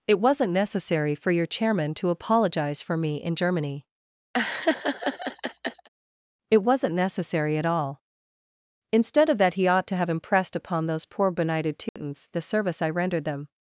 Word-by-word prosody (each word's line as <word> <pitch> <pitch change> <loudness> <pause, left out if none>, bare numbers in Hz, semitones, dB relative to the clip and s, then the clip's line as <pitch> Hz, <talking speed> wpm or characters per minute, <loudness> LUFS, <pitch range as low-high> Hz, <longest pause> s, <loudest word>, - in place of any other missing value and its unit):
It 210 -2 +5
wasn't 260 -1 +3
necessary 175 -6 0
for 180 +5 -1
your 170 -1 +2
chairman 180 -5 0
to 180 - -1
apologize 170 -6 +1
for 170 - -3
me 150 -3 -2
in 170 -1 -3
Germany. 155 -6 -1 2.6
It 220 -2 +6
wasn't 250 -9 +2
necessary 170 -4 0
at 155 - -1
all. 150 -5 -1 0.9
Instead 235 +8 +5
of 300 - +3
that 185 -3 +4
he 185 -1 +2
ought 185 +1 +4
to 190 - -1
have 175 -1 0
impressed 185 +3 +1
upon 165 -1 -3
those 160 0 -3
poor 195 -1 +1
benighted 160 -3 -1
Teutons 140 -1 -8
the 170 - -3
service 180 -2 -1
I 160 - +1
rendered 175 -1 -1
them. 145 -1 -6
170 Hz, 155 wpm, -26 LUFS, 155-195 Hz, 2.6 s, It